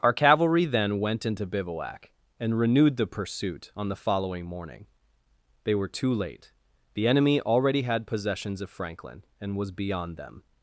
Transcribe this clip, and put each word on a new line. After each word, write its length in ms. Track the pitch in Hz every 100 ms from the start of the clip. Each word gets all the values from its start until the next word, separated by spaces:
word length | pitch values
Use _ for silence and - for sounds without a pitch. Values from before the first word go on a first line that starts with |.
Our 120 | 120
cavalry 520 | 117 143 151 165 165
then 340 | 170 117 104 104
went 280 | 104 110 117
into 180 | 107
bivouac, 640 | 95 101 90 80 67 - - _ _ _
and 180 | 113 113
renewed 400 | 117 131 151 123
the 80 |
pursuit 680 | 107 - 95 - 98 80 -
on 140 | - 101
the 60 |
following 500 | 98 - 98 95 90
morning. 420 | 87 87 82 60 101 _ _ _ _ _ _ _
They 120 | -
were 120 | 104 98
too 240 | - 131
late. 400 | 113 90 57 - _ _ _ _
The 120 | - 113
enemy 320 | 139 143 143
already 440 | - 123 135 139
had 240 | 123 113
possessions 560 | 113 110 101 98 104 98
of 80 | 101
Franklin, 560 | - 87 82 69 67 _ _
and 160 | 101 98
was 140 | 101
beyond 440 | 90 98 95 87
them. 280 | 80 64 57 _ _